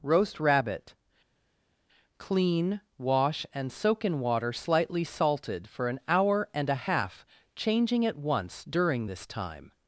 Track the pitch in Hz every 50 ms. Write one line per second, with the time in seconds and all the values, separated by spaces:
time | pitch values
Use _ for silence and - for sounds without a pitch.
0 | - 139 160 180 208 196 - - 156 147 143 139 120 113 95 - _ - - _
1 | _ _ _ _ _ _ _ _ _ _ _ _ _ _ _ _ _ _ _ _
2 | _ _ _ _ - - 196 190 185 180 170 170 170 185 202 202 _ _ _ -
3 | 127 131 131 131 135 147 151 - - - - 139 131 131 - - - 214 220 214
4 | - 196 165 139 123 120 117 113 113 120 117 - - - 165 160 175 - 180 170
5 | 170 - - - 170 151 147 139 - - 101 85 90 - - - 127 123 123 135
6 | _ - 165 185 196 202 202 208 208 _ - 151 143 139 139 123 - - 180 135
7 | 101 95 - - - _ - - _ _ _ - - 220 214 233 240 220 240 240
8 | 233 226 - 147 143 151 143 107 92 90 - - - 143 135 170 180 170 139 120
9 | 110 85 92 - - - - 117 95 85 80 73 69 - _ _ _